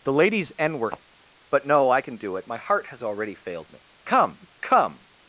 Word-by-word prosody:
The 135 - 0
ladies 185 +2 +3
N. 155 -1 -1
were 115 -2 -2 0.6
But 140 - +2
no, 140 -3 +5
I 130 +2 +4
can 120 - -8
do 95 - -7
it; 95 - -10
my 115 - -8
heart 205 +10 -1
has 140 -5 -13
already 105 -2 -5
failed - - -12
me. - - -25 0.2
Come, - - +1
come! - - +2
135 Hz, 205 wpm, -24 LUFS, 115-155 Hz, 0.6 s, no